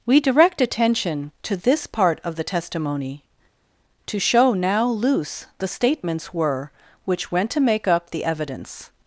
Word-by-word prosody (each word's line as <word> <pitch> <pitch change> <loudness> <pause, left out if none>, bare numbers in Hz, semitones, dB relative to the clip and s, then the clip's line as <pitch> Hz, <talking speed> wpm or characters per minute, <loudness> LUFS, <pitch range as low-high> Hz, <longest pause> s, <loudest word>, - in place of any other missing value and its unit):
We 255 +5 +6
direct 300 +4 +5
attention 225 - 0
to 205 - -2
this 255 - +1
part 180 -7 +1
of 170 -2 -5
the 160 - -4
testimony, 145 -6 -4 0.8
to 210 - -3
show 240 +4 +5
now 195 +5 +1
loose 240 - -1
the 190 - -2
statements 180 - -2
were 145 -4 -2 0.3
which 180 -2 -3
went 180 +5 0
to 300 - 0
make 220 -6 +2
up 170 -1 +2
the 165 - -5
evidence. 155 -5 -6
185 Hz, 150 wpm, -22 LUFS, 160-240 Hz, 0.8 s, We